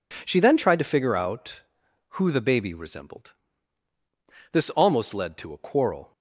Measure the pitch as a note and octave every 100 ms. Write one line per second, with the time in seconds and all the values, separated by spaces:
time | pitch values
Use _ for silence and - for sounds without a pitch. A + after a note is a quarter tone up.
0 | _ - - F#3 A3 D#4 - E3+ D3 D3
1 | B2+ F#2+ F2+ A2+ - - _ _ _ _
2 | _ - F#3 C#3 A2 B2 G2 E2+ D#2+ D2+
3 | C#2 - - _ _ _ _ _ _ _
4 | _ _ _ - - E3+ - - G3 C3
5 | G#2+ G2+ F2+ D#2+ E2+ D2 - C#3+ A#2+ D2
6 | C2+ _